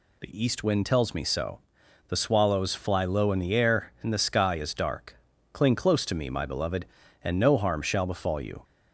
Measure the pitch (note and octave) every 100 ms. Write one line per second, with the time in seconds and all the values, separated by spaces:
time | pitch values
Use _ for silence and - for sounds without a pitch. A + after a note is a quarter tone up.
0 | _ _ - G2 A#2+ - G#2+ G#2 G2 B2+
1 | A2+ E2 C2+ - A1 - _ _ _ _
2 | _ F2+ - A2 G#2 G2 F#2+ - - F#2+
3 | F#2 G2+ G#2 F#2+ F2 A2+ A#2 A2+ - _
4 | A#2 G#2+ - A2 F#2+ E2+ D2+ - E2 -
5 | - - _ _ _ - C#3 A#2 F#3 D#3+
6 | - E2+ C2+ C2+ C#2+ C2+ E2 F#2 - _
7 | - _ F2 F2+ A#2+ C3+ G2 D#2 D2 G2+
8 | F#2 F#2 F#2 D2+ A1+ G1+ - _ _